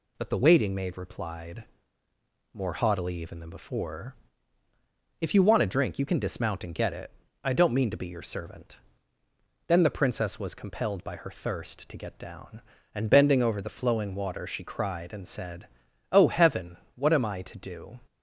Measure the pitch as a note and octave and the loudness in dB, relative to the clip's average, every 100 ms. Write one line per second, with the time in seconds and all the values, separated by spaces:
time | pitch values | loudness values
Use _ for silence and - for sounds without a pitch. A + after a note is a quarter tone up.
0 | _ _ A2 G2+ C3+ E3+ G#2 F#2+ F#2 F2+ | _ _ -4 4 6 6 4 -2 -4 -6
1 | F#2 - E2+ E2 E2 E2+ - _ _ _ | -10 -8 -8 -8 -10 -12 -14 _ _ _
2 | _ _ _ _ _ G#2 F#2 E2+ A#2 G2 | _ _ _ _ _ -4 -4 0 2 2
3 | F2+ F2 E2 E2 E2 F2 - A#2+ E2+ D#2+ | -2 -4 -8 -10 -10 -12 -6 -4 -4 -6
4 | A2+ - _ _ _ _ _ _ _ _ | -12 -14 _ _ _ _ _ _ _ _
5 | _ _ D#3+ G3+ F#3 A3 G2+ C3+ A#2+ - | _ _ 2 4 6 4 4 2 -2 -2
6 | C#3+ D#3+ G2 - A#2 F#2 F2 E2+ A2 F2 | 0 0 0 0 -2 -2 -6 -2 -2 -2
7 | - - _ _ C3+ B2+ E3+ B2+ A#2+ F#2+ | -12 -18 _ _ -2 2 4 4 0 -2
8 | F2+ F2 - G2 E2+ - - - _ _ | -8 -8 -6 -8 -8 -16 -18 -20 _ _
9 | _ _ _ _ _ _ - F3+ D#3 - | _ _ _ _ _ _ 2 6 6 4
10 | C3+ - G#2+ - G2 - G2+ - A2+ G2 | 0 2 -2 -2 -6 -6 -10 -4 -4 -4
11 | F#2+ F2+ - - A#2+ F2+ - - - F2 | -8 -10 -10 -6 -6 -6 -8 -10 -10 -10
12 | F2+ - F2 E2+ F2 A2 _ _ _ G#2 | -12 -12 -14 -12 -14 -18 _ _ _ -6
13 | G#2+ C#3 C#3+ C3+ A#2+ G#2 G2+ - B2 A2+ | 6 6 8 4 2 0 -6 -4 -2 0
14 | G#2 F#2+ G2 F2+ F2 - F#2 - G#2 E2+ | -2 -4 -4 -4 -8 -8 -8 -4 -4 -4
15 | F2 G#2 F#2 - F2+ F2 - _ _ _ | -8 -8 -6 -4 -6 -10 -14 _ _ _
16 | _ G3 C#3+ - E3 A2 F2 F2 _ - | _ 6 6 6 4 4 -8 -16 _ -2
17 | C#3+ D3+ A2+ F#2+ F#2+ G2 G2 E2+ F2 A#2+ | 2 2 2 -4 -8 -10 -10 -10 -10 -16
18 | _ _ | _ _